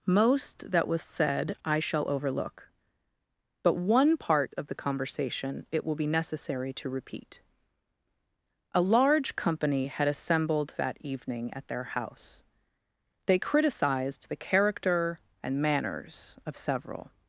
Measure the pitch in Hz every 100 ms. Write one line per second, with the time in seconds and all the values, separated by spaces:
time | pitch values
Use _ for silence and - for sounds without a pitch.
0 | - 190 226 277 - - - 180 - 165
1 | - - 147 139 151 - 156 156 - 156
2 | - 143 139 135 - - - _ _ _
3 | _ _ _ _ _ _ 180 - 180 233
4 | 294 320 - 151 135 - 151 143 139 135
5 | 135 - 135 - 135 139 - 160 160 151
6 | 151 160 165 151 - 131 131 131 131 131
7 | - - - - _ _ _ _ _ _
8 | _ _ _ _ _ _ _ 180 185 226
9 | 269 311 269 - - 160 147 139 135 -
10 | 147 147 - 160 160 151 151 - 135 -
11 | 143 135 - 120 117 135 - 123 127 123
12 | 113 - - - _ _ _ _ _ _
13 | _ _ - 185 - 294 302 - 147 131
14 | 135 - - 151 - 190 208 208 185 175
15 | 170 170 _ _ 135 139 151 143 104 78
16 | - - - - - - - 131 - 87
17 | - _